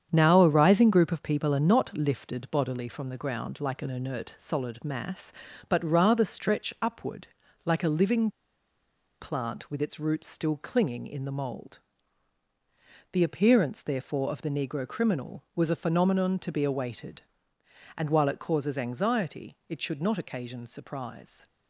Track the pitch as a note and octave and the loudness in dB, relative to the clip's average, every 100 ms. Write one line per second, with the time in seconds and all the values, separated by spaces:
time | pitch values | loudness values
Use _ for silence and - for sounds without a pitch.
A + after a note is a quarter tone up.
0 | _ D#3+ D#3 F#3 F3 C#3+ D#3 G3 A3+ F#3 | _ 4 6 8 8 6 6 8 6 6
1 | E3 E3 - D3 D3+ C#3 D#3 A#3+ - B2 | 4 0 -2 -2 0 2 4 4 2 -2
2 | C#3+ C3+ - B2+ A#2+ D3+ B2+ B2 A#2+ - | -2 -2 -6 -10 -2 -2 -2 -4 -8 -8
3 | C3 B2+ C#3+ A#2 B2 - C#3+ C3 C#3+ B2+ | -8 -6 -6 -4 -6 -6 -6 -4 -6 -6
4 | C3 B2 - - - D3+ B2 A#2 D3+ B2+ | -6 -6 -10 -14 -4 -4 -4 -8 -8 -6
5 | - F#3 - - - - - E3+ E3 E3+ | -6 -10 -14 -20 -20 -20 -2 -2 2 4
6 | F#3+ A#3 A3 - - G#3 - - A3+ - | 4 4 0 -2 -2 -2 -4 -4 -6 -4
7 | A#2 G#2 - _ _ _ - E3 E3+ D#3 | -10 -10 -18 _ _ _ -2 0 0 2
8 | F#3+ A#3 A3 _ _ _ _ _ _ _ | 2 2 0 _ _ _ _ _ _ _
9 | _ _ - C#3+ A#2 - - C#3+ D3 - | _ _ -6 -4 -4 -6 -10 -6 -6 -4
10 | D#3 D#3 - - D#3 D3+ - E3+ D#3+ A#2+ | -2 -2 -4 -4 -2 -2 -2 0 0 -2
11 | A#2+ C#3+ C#3 C#3 C3 - - - _ _ | -8 -8 -6 -4 -6 -8 -14 -20 _ _
12 | _ _ _ _ _ _ _ _ _ - | _ _ _ _ _ _ _ _ _ -20
13 | _ F#3 E3 - G#3+ B3 C#3+ - - C3+ | _ 0 0 4 6 6 4 -4 -4 -4
14 | - C#3+ C3+ C#3+ D3+ C#3+ C3+ D3 B2+ - | -2 -2 -2 -4 -4 -2 -2 -4 -6 -2
15 | A#3 D#3 B2 - _ - D#3+ E3 E3+ E3 | 0 0 -4 -14 _ -2 0 0 0 2
16 | F#3 F#3+ F#3 F#3+ - D3+ C#3+ C3+ B2 - | 2 2 0 -2 -4 -2 -2 -2 -4 -8
17 | C#3 D3 _ _ _ _ _ - - - | -14 -16 _ _ _ _ _ -20 -20 -6
18 | D3+ D#3 C#3+ C#3 - D#3 D3 C3+ B2 B2 | 2 4 4 0 -2 -2 0 -4 -4 -2
19 | G#3 A#3+ E3 - - _ _ D3+ - D3 | 0 0 -4 -8 -14 _ _ -8 -6 -2
20 | F3+ F#3+ - C3 B2 B2 A#2+ - - C#3 | -2 -2 -6 -8 -8 -10 -10 -14 -10 -8
21 | A#2+ - - - - _ | -8 -10 -18 -20 -20 _